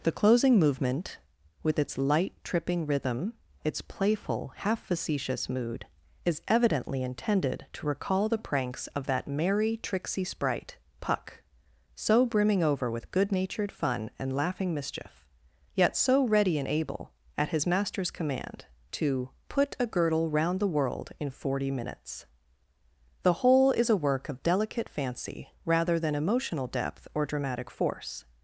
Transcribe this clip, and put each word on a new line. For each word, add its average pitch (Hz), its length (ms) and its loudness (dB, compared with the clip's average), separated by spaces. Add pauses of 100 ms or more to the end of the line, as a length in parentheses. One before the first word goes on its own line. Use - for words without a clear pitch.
The 165 80 2
closing 240 460 6
movement, 139 600 2 (420)
with 156 160 0
its 147 180 -2
light, 147 380 0 (100)
tripping 170 440 -2
rhythm, 143 460 -2 (300)
its 151 180 -2
playful, 143 720 -2
half 226 260 -2
facetious - 680 -2
mood, 123 380 -4 (400)
is 165 220 0
evidently 175 560 2
intended 139 720 -2
to - 120 -10
recall 190 420 0
the 220 120 0
pranks 131 480 -4
of 135 180 -4
that 131 220 0
merry, 202 500 0
tricksy - 460 -4
sprite, - 540 -4 (240)
Puck, - 420 -4 (500)
so 233 320 4
brimming 208 380 2
over 139 260 2
with 117 220 -6
good 196 200 2
natured 196 400 -2
fun 113 460 -2
and 131 180 -2
laughing 175 380 -2
mischief, - 540 -8 (480)
yet 180 200 4
so 269 300 4
ready 208 320 4
and 139 100 0
able, - 460 -2 (240)
at 151 140 0
his 151 160 0
master's 185 440 -2
command, - 540 -6 (280)
to 135 360 0 (220)
"put 277 280 0
a 247 80 0
girdle 165 440 0
round 165 300 0
the 196 120 2
world 143 480 -2
in 143 100 -2
forty 135 400 -2
minutes." - 540 -6 (1000)
The - 220 2
whole 262 260 6
is 240 200 2
a 202 100 4
work 139 300 -2
of 131 120 -8
delicate 208 460 0
fancy - 600 -8 (160)
rather 165 340 2
than 156 140 0
emotional 156 540 0
depth - 460 -4
or 151 120 0
dramatic 139 440 -4
force. - 540 -4 (200)